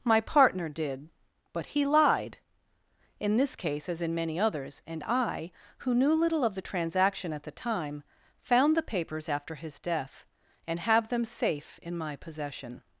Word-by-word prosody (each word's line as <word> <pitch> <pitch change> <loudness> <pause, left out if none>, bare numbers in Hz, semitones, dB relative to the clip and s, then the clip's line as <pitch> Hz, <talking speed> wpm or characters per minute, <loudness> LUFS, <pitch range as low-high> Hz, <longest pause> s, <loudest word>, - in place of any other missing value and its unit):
My 225 -2 +6
partner 225 - +5
did, 150 -1 -5 0.4
but - - -4
he 290 -1 +1
lied 300 +1 +4 0.8
in 210 0 +1
this 265 +3 +2
case 150 -3 -4
as 175 -1 -4
in 165 0 -1
many 165 0 -2
others, 145 -10 -1
and 165 -2 -7
I, 235 -8 -1 0.3
who 250 - 0
knew 260 +5 +4
little 320 -2 +3
of 225 -4 +1
the 190 - -4
transaction 185 0 0
at 150 -1 -6
the - - -9
time, 155 -11 -4 0.4
found 270 +6 +5
the 325 - +3
papers 165 - -4
after 145 +2 -3
his 155 -1 -9
death, 160 -6 -4 0.4
and 165 +1 -3
have 225 +3 +3
them 240 -1 0
safe 190 -10 -2
in 170 +1 -6
my 155 -3 -4
possession." 145 -5 -8
175 Hz, 170 wpm, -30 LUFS, 155-235 Hz, 0.8 s, My